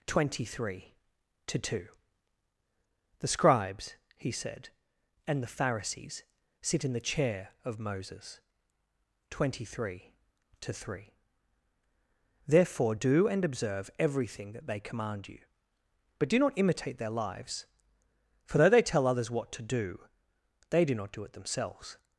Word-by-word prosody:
Twenty 130 -7 0
three 95 -7 -7 0.5
to - - -1
two - - -4 1.3
"The - - -3
Scribes," - - +4 0.2
He - - -4
said, - - -7 0.6
"and 145 -3 0
the 120 - -9
Pharisees 120 -8 -2 0.4
sit 165 - 0
in 140 - 0
the 120 -1 -4
chair 110 - -1
of 120 -3 -6
Moses. 100 -3 -9 0.9
Twenty 120 -7 -3
three 100 -7 -7 0.5
to - - -7
three - - -10 1.3
Therefore 155 -8 +5
do 135 - +5
and 195 -4 0
observe 115 - -2
everything 120 -9 -1
that 120 +6 -14
they 105 -3 -4
command 105 -2 -7
you; 100 - -17 0.8
but 150 - +2
do 235 - +5
not 280 -6 +4
imitate 165 -7 +1
their 110 -2 -4
lives, 110 -5 -5 0.8
for 150 - 0
though 150 - +10
they 240 -2 +9
tell 150 -9 +3
others 120 -2 +1
what 115 - -4
to 120 - -8
do, 110 -6 -4 0.6
they 170 +2 +6
do 135 - +1
not 100 -3 -7
do 105 - -9
it - - -15
themselves. - - -6
120 Hz, 135 wpm, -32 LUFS, 105-150 Hz, 1.3 s, though